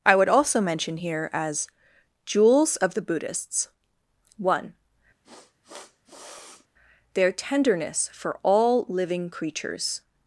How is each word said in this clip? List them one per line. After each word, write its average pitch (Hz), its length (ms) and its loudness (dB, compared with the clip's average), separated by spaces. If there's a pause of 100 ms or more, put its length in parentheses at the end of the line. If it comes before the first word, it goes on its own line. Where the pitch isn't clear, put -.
I 196 100 8
would 190 140 4
also 254 320 4
mention 165 360 -4
here 160 380 -6
as 156 340 -4 (580)
'jewels' 247 520 4
of 185 180 0
the - 60 -4
Buddhists - 640 -6 (720)
(one) 185 380 -2 (2500)
their 190 180 2
tenderness 214 800 -2
for - 320 -8
all 233 440 4
living 180 400 -4
creatures. - 760 -8 (240)